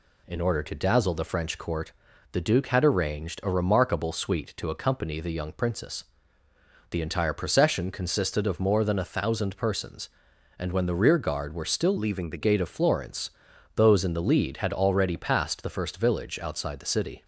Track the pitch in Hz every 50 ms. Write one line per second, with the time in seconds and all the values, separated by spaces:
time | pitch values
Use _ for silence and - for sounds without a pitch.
0 | _ _ _ _ _ - 87 82 85 92 85 76 76 - 80 73 - 95 107 123
1 | 101 92 82 80 80 - - 87 82 78 - - - - 82 80 80 - _ _
2 | _ _ - - _ _ - 98 80 - 110 135 139 - 131 127 143 151 117 92
3 | 80 73 76 76 80 80 - - - 101 92 90 90 92 104 120 127 - - 78
4 | 82 82 82 - - - 95 80 67 - - - - 82 80 - - 135 131 -
5 | - 80 76 78 82 87 82 80 73 78 - - 120 120 110 - - - - -
6 | - _ _ _ _ _ _ _ _ _ _ _ _ _ _ - _ _ - 85
7 | 80 82 - 90 85 80 85 - - - - 135 147 156 - - 87 92 - -
8 | 92 87 - - 95 - - 107 101 104 87 - 95 95 104 110 107 104 101 98
9 | 92 - - 98 95 110 233 101 110 98 95 - - 113 101 - - - - -
10 | - - _ _ _ _ _ _ _ _ _ - 90 90 87 92 90 87 87 87
11 | 104 139 175 160 107 - 71 71 73 73 76 85 78 - - - - 185 202 117
12 | 107 107 98 95 87 80 80 78 - 107 104 98 90 - - - 165 170 110 71
13 | 62 57 - - - - _ _ _ - - - - _ _ - 110 110 104 92
14 | 95 90 82 85 85 107 156 151 90 69 67 - 101 92 - - 95 98 92 98
15 | 95 90 85 - - - 135 101 76 - - - - 87 - 95 87 - - -
16 | 110 120 104 71 62 - - - - 80 78 - - 78 73 69 - - - -
17 | 80 78 71 - _